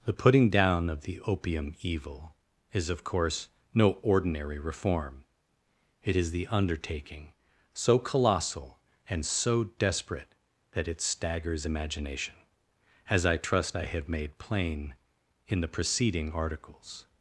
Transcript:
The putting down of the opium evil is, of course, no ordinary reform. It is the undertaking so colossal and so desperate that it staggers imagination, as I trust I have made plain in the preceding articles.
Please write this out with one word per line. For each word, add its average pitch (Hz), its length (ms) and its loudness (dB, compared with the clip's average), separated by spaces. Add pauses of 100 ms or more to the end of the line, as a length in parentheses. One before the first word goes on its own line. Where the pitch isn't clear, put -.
The 110 80 0
putting 127 360 6
down 92 400 4
of 78 120 -4
the 87 260 -10
opium 82 540 -2
evil 76 540 -8 (360)
is, 85 160 -2
of 87 160 -4
course, 82 460 -2 (240)
no 107 280 6
ordinary 80 560 0
reform. 76 680 -2 (760)
It 95 140 0
is 85 160 0
the 87 160 -4
undertaking 80 880 -2 (400)
so 117 240 4
colossal 95 800 0 (320)
and 82 160 -2
so 117 380 0
desperate - 720 -2 (380)
that 85 160 -2
it 82 140 -6
staggers 82 640 -4
imagination, 78 720 -4 (760)
as 90 160 2
I 85 100 6
trust 90 420 0
I 85 100 -4
have 80 220 -4
made 76 300 -4
plain 80 560 -4 (540)
in 95 140 0
the 82 60 0
preceding 85 640 -2
articles. 80 760 -6 (140)